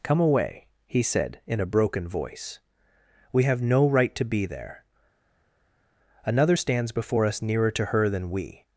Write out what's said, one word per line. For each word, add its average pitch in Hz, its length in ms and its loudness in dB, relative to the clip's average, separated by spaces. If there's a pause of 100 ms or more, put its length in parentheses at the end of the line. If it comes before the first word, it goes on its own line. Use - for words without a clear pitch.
'Come 151 160 0
away,' 131 480 0 (200)
he 120 160 0
said, - 420 -2
in 113 140 -4
a 95 60 0
broken 101 420 0
voice. 80 520 -8 (720)
'We 131 120 2
have 131 180 0
no 127 260 4
right 131 280 2
to 127 100 -2
be 110 200 0
there. 65 380 -12 (1400)
Another 143 300 4
stands 120 380 -2
before 113 320 0
us 104 180 -2
nearer 113 280 0
to 107 160 -2
her 107 220 2
than 92 220 -2
we! 90 340 -6 (140)